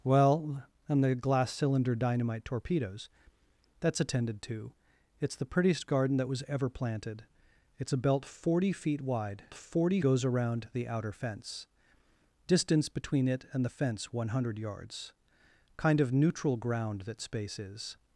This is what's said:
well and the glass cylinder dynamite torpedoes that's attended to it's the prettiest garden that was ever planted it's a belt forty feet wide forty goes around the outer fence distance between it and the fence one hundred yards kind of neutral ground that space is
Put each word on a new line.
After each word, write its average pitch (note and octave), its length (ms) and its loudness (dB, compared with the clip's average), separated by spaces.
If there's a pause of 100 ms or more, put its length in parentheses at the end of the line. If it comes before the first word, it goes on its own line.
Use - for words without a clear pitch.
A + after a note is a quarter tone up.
well C#3 600 4 (260)
and C#3+ 140 4
the C3 100 4
glass C3 380 0
cylinder C3 420 2
dynamite A#2 500 0
torpedoes A#2+ 680 -4 (720)
that's E3 180 0
attended A#2 440 -2
to A2 300 -10 (460)
it's - 160 -4
the C#3+ 100 -6
prettiest F3+ 400 0
garden C3+ 320 2
that C3 100 0
was C3 200 -4
ever C#3 220 -2
planted A2 560 -6 (540)
it's C3+ 140 -4
a C#3+ 40 2
belt C#3 280 2
forty F3 460 0
feet D3+ 300 -2
wide A2 420 -4 (100)
forty F3 460 0
goes C3 240 4
around A#2+ 500 0
the A#2+ 120 -2
outer A2 260 -4
fence - 540 -10 (800)
distance E3 420 4
between C3+ 380 0
it C3 260 0
and C3 120 0
the A#2+ 120 -4
fence A#2+ 360 -2
one A#2 160 -2
hundred A2+ 320 -2
yards - 520 -10 (640)
kind D#3 240 4
of B2+ 120 4
neutral C#3+ 440 4
ground A2+ 460 -4
that G#2 180 -10
space G#2 380 -8
is G2+ 380 -12 (200)